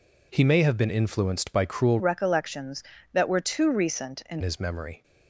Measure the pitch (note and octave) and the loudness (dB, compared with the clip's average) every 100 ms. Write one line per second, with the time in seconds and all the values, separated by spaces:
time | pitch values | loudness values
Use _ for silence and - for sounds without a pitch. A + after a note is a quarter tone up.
0 | _ _ _ - C3+ E3 D3+ A2 A2+ A2 | _ _ _ 2 4 4 4 2 0 2
1 | A2 - F#2+ F#2 - G2+ F#2+ - B2 A#2 | 0 0 -2 -2 -2 0 0 0 2 2
2 | F3 F3 F#3+ E3 - D3 C3+ C#3 - - | 0 -2 0 0 -2 -10 -10 -12 -16 -20
3 | _ F#3 D#3 F#3 - - D#4 A#3 E3+ - | _ 0 2 0 -2 0 2 2 0 -2
4 | C3 C3+ - D#3+ F2+ D#2+ F2+ E2+ D#2 E2 | -10 -12 -10 -6 -6 -4 -6 -6 -10 -14
5 | _ _ | _ _